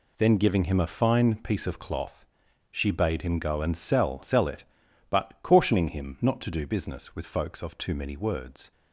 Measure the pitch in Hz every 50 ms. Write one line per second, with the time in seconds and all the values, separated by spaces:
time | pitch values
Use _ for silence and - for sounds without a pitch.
0 | _ _ _ _ 107 110 113 98 101 101 90 98 87 82 95 92 85 - - -
1 | 117 113 117 120 120 117 107 107 - - 110 98 - 90 82 - - - 76 67
2 | 69 - - - - _ _ _ _ _ _ _ _ _ - - - 104 87 87
3 | 87 82 82 76 76 87 85 82 80 78 76 76 78 82 82 - - - 139 131
4 | 101 69 67 67 - - - 123 92 71 - - - _ _ _ _ _ _ _
5 | _ _ - 95 - - - _ - - 170 180 - - 120 92 82 76 - 76
6 | 69 69 67 - 113 131 - - - 90 80 80 73 71 110 98 80 82 67 60
7 | - - - 82 80 - - 87 78 80 - - 87 80 - - - - 80 71
8 | 71 71 69 71 101 110 95 67 64 65 - - - - _ _ _ _